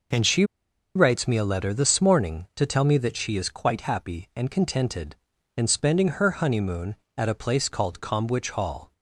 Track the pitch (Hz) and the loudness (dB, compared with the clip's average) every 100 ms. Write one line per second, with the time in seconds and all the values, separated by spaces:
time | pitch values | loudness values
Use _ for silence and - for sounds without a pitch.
0 | _ 120 110 - 202 _ _ _ _ 185 | _ 2 2 4 2 _ _ _ _ 4
1 | 143 120 - 113 104 95 98 104 139 - | 4 4 0 0 2 0 -2 0 0 4
2 | 190 175 90 80 90 - 143 135 143 147 | 6 4 2 -6 -12 -4 0 2 4 4
3 | 117 - - 98 - - 123 113 - 107 | 0 -4 -4 -4 -4 -2 -2 -2 -4 -4
4 | - 85 - - 127 - 180 131 98 90 | -4 -10 -10 -6 -4 -2 -2 0 -2 -4
5 | 76 - _ _ _ - 113 - 147 170 | -10 -14 _ _ _ -4 -2 0 2 2
6 | 190 - 202 - 151 110 98 85 90 107 | 0 2 0 0 0 0 -2 -4 -6 -10
7 | _ - 110 107 - 131 - - 107 - | _ -4 -2 -2 -2 -2 -2 -2 -4 -4
8 | - 110 117 123 - - 90 - - _ | -4 -2 0 -2 -4 -4 -4 -6 -16 _